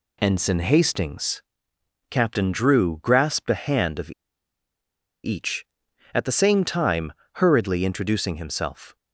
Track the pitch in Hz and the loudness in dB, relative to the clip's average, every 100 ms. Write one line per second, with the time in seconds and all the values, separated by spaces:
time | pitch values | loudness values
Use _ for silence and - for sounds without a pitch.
0 | _ _ 101 95 - 87 87 151 170 - | _ _ 0 0 0 0 2 2 2 -2
1 | 78 - - - _ _ _ _ _ _ | -6 -6 -8 -8 _ _ _ _ _ _
2 | _ 131 113 110 95 90 127 135 90 80 | _ -2 0 0 0 2 4 4 2 -2
3 | 117 123 151 - - 107 - 139 87 80 | 2 2 2 -4 -2 -4 0 0 0 -4
4 | 80 - _ _ _ _ _ _ _ _ | -10 -14 _ _ _ _ _ _ _ _
5 | _ _ - 101 - - - _ _ _ | _ _ -8 -6 -6 -10 -12 _ _ _
6 | _ 117 131 - 202 202 180 175 135 82 | _ -4 -2 0 2 2 0 0 0 0
7 | 80 - _ - 180 135 95 90 92 92 | -4 -10 _ 0 4 4 2 0 0 -2
8 | 95 107 - 80 80 - 76 - - _ | -2 -2 -2 -6 -8 -6 -6 -8 -20 _
9 | _ | _